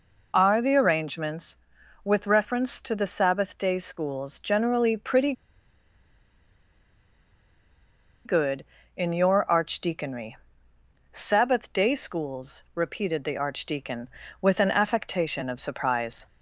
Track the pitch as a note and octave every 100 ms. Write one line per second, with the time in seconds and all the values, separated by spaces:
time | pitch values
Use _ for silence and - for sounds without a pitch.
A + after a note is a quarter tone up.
0 | _ _ _ F#3 F#3+ A3 B3 C#4 G#3 D#3+
1 | D#3 - D#3 D#3+ - - _ _ - -
2 | G3+ G3+ G3+ G#3+ G3+ B3 B3+ - - G#3+
3 | G3 - F#3 F#3 G3 - F#3+ F#3 - -
4 | D3+ C3+ C#3 - - G#3 A#3 A#3+ A#3 A3
5 | - B3+ C#4+ C4 _ _ _ _ _ _
6 | _ _ _ _ _ _ _ _ _ _
7 | _ _ _ _ _ _ _ _ _ _
8 | _ _ - E3+ C#3+ C#3 - - _ -
9 | F3 E3+ F#3 G3 - E3+ D#3+ - F3 D#3+
10 | C#3+ B2 A2 - _ _ _ _ _ _
11 | _ - - G#3 B3 F#3 - - G#3 C4+
12 | - F3 D3 C3 C3 - _ - E3 -
13 | G3 D#3+ D3 B2+ C#3+ C#3 - D3 - A#2+
14 | B2 - - - F#3+ F#3+ F#3+ - G#3 A3
15 | - F#3 D#3+ - C3 B2 - C3+ C3+ A#2+
16 | A#2 - - _